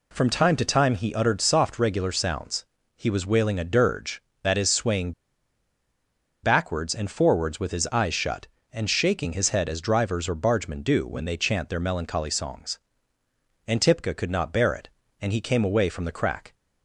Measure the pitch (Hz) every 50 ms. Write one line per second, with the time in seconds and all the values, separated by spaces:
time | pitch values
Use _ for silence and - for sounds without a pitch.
0 | _ _ - - 135 120 - - 156 180 170 - 120 - - 139 143 131 123 87
1 | 117 107 78 107 113 117 107 90 - - - 156 143 - - - 120 110 95 98
2 | 90 92 90 - - 92 78 67 - - - - - _ _ _ _ _ _ _
3 | - 120 98 98 90 98 110 113 110 107 101 90 85 85 101 120 123 90 57 50
4 | - - - - _ _ _ _ - 95 95 101 98 - - - - 120 104 98
5 | 87 87 85 _ _ _ _ _ _ _ _ _ _ _ _ _ _ _ _ _
6 | _ _ _ _ _ _ _ _ - 113 120 156 165 - 82 78 82 82 - -
7 | 104 98 - - 165 170 113 85 80 80 78 - 95 90 - 87 80 - - 117
8 | 107 85 - - - 71 58 - - - _ _ _ _ - 113 110 101 - -
9 | - 180 202 - - 87 80 98 98 - - 101 85 76 80 82 82 110 107 113
10 | 117 101 92 87 85 - 87 80 80 113 120 104 - - 76 73 71 131 143 104
11 | 67 60 60 64 78 85 87 85 - - 110 92 80 - 90 85 87 92 92 87
12 | 85 - - 85 78 78 - - 85 69 62 - - - - _ _ _ _ _
13 | _ _ _ _ _ _ _ _ _ _ _ _ _ - 113 113 - 131 113 -
14 | - 92 82 - - 87 92 90 80 73 - 113 120 98 65 - - - _ _
15 | _ _ _ _ - 98 104 113 - - 127 120 107 95 98 110 101 87 - -
16 | 87 82 - - - 90 62 - _ - _ _ _ _ _ _